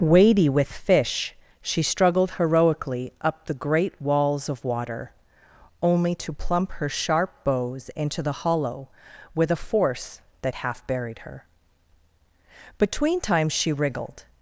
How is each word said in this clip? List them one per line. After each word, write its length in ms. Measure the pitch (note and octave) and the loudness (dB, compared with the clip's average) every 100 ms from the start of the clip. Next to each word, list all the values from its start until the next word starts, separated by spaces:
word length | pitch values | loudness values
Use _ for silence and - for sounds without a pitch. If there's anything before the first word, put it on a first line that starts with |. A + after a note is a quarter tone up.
Weighty 480 | D#3+ F3+ G#3+ G#3 D3+ | 6 8 8 6 4
with 180 | C#3 C3+ | 4 0
fish, 680 | - - F3 A#2+ - - - _ _ | -4 2 2 2 -6 -8 -12 _ _
she 220 | - - | -6 -2
struggled 480 | D#3 - F3+ F3 F#3 - | -2 2 2 4 0 0
heroically 760 | E3 E3 E3 D#3 - B2 B2+ _ | 2 4 4 2 -4 -6 -8 _
up 280 | D#3+ - - | -4 -4 -10
the 80 | |
great 460 | C#3 D3 D#3 F#3+ _ | -6 0 0 0 _
walls 480 | C#3+ C#3+ C#3+ C#3+ C#3+ | 0 2 2 -2 -4
of 160 | C3+ | -6
water, 460 | B2+ A#2 A#2+ A2+ A#2+ _ _ _ _ _ - _ | -4 -4 -6 -8 -10 _ _ _ _ _ -20 _
only 320 | F3 F3 F3 | 2 2 0
to 180 | F3 - | -2 -8
plump 420 | D3+ - F3 F#3 | -4 0 0 -2
her 140 | - F#2+ | -4 -6
sharp 440 | - - D#3+ F#3 _ | -4 0 0 0 _
bows 460 | - C3 B2 C3 - - | -2 0 -2 -8 -12 -6
into 260 | D3 - | -4 -2
the 220 | D3 C#3 | -6 -4
hollow 460 | E3+ E3 C3+ B2+ C3+ - - - - | -2 0 -2 -6 -16 -20 -20 -20 -10
with 160 | D#3+ D#3+ | -2 0
a 60 | E3+ | 0
force 640 | - G#3+ D#3 A#2+ - - _ _ | 0 2 2 0 -10 -16 _ _
that 200 | C3+ - | -6 -4
half 240 | B2+ A#2 - | -6 -6 -6
buried 320 | B2+ A#2 A2+ | -4 -4 -10
her. 260 | - C3+ _ _ _ _ _ _ _ _ _ _ _ - - - | -14 -16 _ _ _ _ _ _ _ _ _ _ _ -20 -20 -4
Between 420 | G#3 - D4 F4+ | -4 0 0 0
times 320 | - E3+ D#3 | 0 0 0
she 200 | - E3 | -2 -4
wriggled 540 | C#3+ D3 C3 - - - _ | -2 -4 -4 -12 -16 -20 _